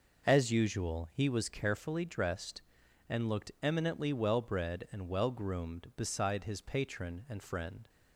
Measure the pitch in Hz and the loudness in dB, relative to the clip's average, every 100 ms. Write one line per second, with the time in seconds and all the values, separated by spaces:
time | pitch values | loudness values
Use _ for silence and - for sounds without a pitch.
0 | _ _ - 139 120 113 107 104 87 82 | _ _ 6 6 8 4 4 2 0 -2
1 | 82 - 139 120 - - 104 104 - 160 | -4 0 2 2 -2 -2 0 0 -2 -4
2 | 170 - 90 90 - - - _ - _ | -4 0 0 0 -6 -14 -20 _ -20 _
3 | - 117 113 107 - - 143 165 165 - | -4 -2 0 0 -4 -4 0 2 0 0
4 | 147 131 104 117 113 95 85 87 - 104 | -2 2 4 2 2 0 0 -4 -6 -8
5 | 90 92 123 117 98 90 82 85 - - | -2 2 0 0 -2 -2 -4 -8 -10 -6
6 | 110 - 101 101 113 98 - 139 135 - | -4 0 0 0 -4 -8 -4 -2 -2 -4
7 | 90 87 - 101 - 92 85 101 113 _ | -6 -6 -8 -10 -6 -4 -4 -8 -18 _
8 | _ | _